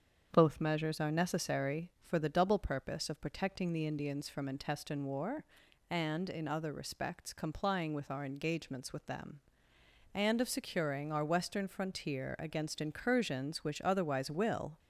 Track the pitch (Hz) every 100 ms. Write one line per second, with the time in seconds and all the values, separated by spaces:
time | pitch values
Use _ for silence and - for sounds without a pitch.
0 | _ _ _ - 160 - 156 156 156 156
1 | 151 160 180 165 - 139 139 151 170 _
2 | - 170 151 175 185 208 - 135 - 160
3 | - 151 151 - 190 - 180 165 156 151
4 | 147 143 - - 139 135 - 147 - 143
5 | 139 135 180 302 - - - _ _ 170
6 | 156 156 190 165 151 156 160 - 147 -
7 | 131 175 - - 160 - 196 190 156 151
8 | 139 139 143 139 160 165 - 131 - 151
9 | - 131 - 143 _ _ _ - - -
10 | - 190 208 233 247 - - 185 151 139
11 | 147 151 151 175 - 202 196 - 190 -
12 | - 135 135 - 156 156 156 - 151 -
13 | - 254 208 131 139 156 151 147 175 196
14 | 160 135 135 151 220 143 - 156